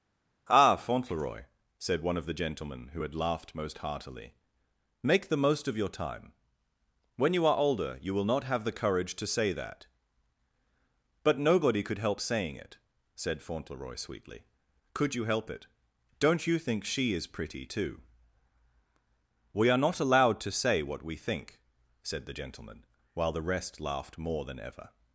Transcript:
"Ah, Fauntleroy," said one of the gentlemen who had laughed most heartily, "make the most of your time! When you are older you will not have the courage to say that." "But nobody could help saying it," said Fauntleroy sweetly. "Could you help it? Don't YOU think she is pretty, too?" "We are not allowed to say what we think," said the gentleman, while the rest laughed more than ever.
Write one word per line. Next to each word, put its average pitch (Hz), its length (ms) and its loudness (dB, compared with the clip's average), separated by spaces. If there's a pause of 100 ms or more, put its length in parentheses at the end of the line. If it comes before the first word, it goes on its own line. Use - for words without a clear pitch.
(500)
"Ah, 123 280 8
Fauntleroy," 78 640 -2 (340)
said 85 240 0
one 87 140 0
of 80 100 -2
the 82 80 -4
gentlemen 73 600 -6
who 80 100 -4
had 73 140 -6
laughed 80 400 -2
most 78 240 -8
heartily, 69 560 -10 (680)
"make 175 260 2
the 156 100 2
most 143 300 2
of 110 100 -2
your 98 120 0
time! 67 440 -8 (800)
When 156 180 4
you 170 120 2
are 147 120 6
older 92 420 2
you 92 140 -2
will 101 120 2
not 131 180 2
have 123 200 -2
the 110 80 0
courage 92 440 0
to 104 120 -6
say 107 260 0
that." 65 340 -8 (1400)
"But 139 160 4
nobody 143 420 4
could 101 160 -4
help 104 220 0
saying 90 380 -2
it," - 200 -18 (380)
said 82 260 -4
Fauntleroy 67 540 -8
sweetly. - 480 -12 (500)
"Could 139 220 -2
you 120 80 -2
help 110 260 0
it? - 160 -10 (540)
Don't 160 260 4
YOU 165 140 2
think 110 240 -2
she 127 300 0
is 82 140 -2
pretty, 69 380 -8
too?" - 360 -4 (1500)
"We 110 180 4
are 127 100 6
not 160 200 2
allowed 127 420 6
to 101 100 -4
say 95 320 2
what 71 180 -6
we 80 140 -6
think," - 440 -6 (440)
said 69 240 -6
the 71 60 -10
gentleman, - 520 -12 (280)
while 82 180 0
the 80 100 -4
rest 87 380 -4
laughed 71 400 -6
more 80 260 -4
than 65 140 -10
ever. - 300 -14 (240)